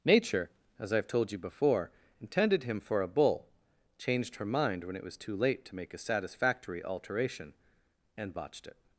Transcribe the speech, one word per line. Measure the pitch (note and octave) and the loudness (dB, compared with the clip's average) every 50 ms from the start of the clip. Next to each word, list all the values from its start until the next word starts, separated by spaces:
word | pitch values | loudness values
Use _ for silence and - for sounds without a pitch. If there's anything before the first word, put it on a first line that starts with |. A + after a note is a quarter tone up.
| _ | _
Nature, | D3+ G3+ A#3 A3+ - - F#2 F2 - _ _ _ _ _ - | 8 6 6 6 2 -2 -2 -2 -4 _ _ _ _ _ -10
as | A#2 G2 | -4 0
I've | A2 A2 G2 | 0 0 0
told | - - A#2+ A2+ G2+ | 2 0 0 0 0
you | G#2 | -2
before, | F#2 E2+ F2+ - - D3 D3 B2 G2 E2+ - _ _ _ _ _ _ | -8 -8 -10 -4 2 2 4 4 2 0 -4 _ _ _ _ _ _
intended | A#2 - - F3+ G#3 G#3+ G3 E3+ C3+ | -16 -2 2 2 4 4 4 2 2
him | A#2+ A2 G2+ | -2 -4 -4
for | - - A2 G2+ | -2 0 0 0
a | F#2+ | 0
bull, | F2+ F#2+ D3 D3+ B2 E2+ - - _ _ _ _ _ _ _ _ _ _ | 2 4 6 6 6 4 2 -4 _ _ _ _ _ _ _ _ _ _
changed | _ - C3 B2 B2 A#2+ - - | _ -2 -2 0 0 -2 -4 -6
her | - G#2+ | -8 -4
mind | G2+ B2 C#3+ D3+ A#2+ F#2+ F2 E2+ | -2 0 0 0 0 -2 -4 -6
when | F2+ F#2 | -6 -8
it | F#2+ - | -8 -8
was | F2+ - | -10 -12
too | - - - G#2 | -12 -8 -8 -2
late | F#2+ A#2 C3+ B2+ - - | 0 2 0 0 -2 -8
to | - - | -12 -10
make | F#2 F2 - | -10 -10 -10
a | - | -12
satisfactory | - - - A2+ G#2 F#2 F2+ - - - B2+ A#2+ - - - F2+ E2+ | -10 -4 -2 -2 -2 -2 -6 -4 0 0 0 0 0 -6 -8 -8 -6
alteration, | E2+ - F#2+ F2+ - - G2+ A2 B2+ B2+ - - D#2 D2 - _ _ _ _ _ _ _ _ _ _ _ _ | -6 -6 -6 -6 -6 -6 -2 -2 -2 -2 -4 -10 -14 -16 -16 _ _ _ _ _ _ _ _ _ _ _ _
and | - G#2+ G2 E2 | -8 -8 -6 -6
botched | F2 D#2 C2+ - - - | -8 -10 -10 -12 -16 -18
it. | - - _ _ _ _ | -18 -20 _ _ _ _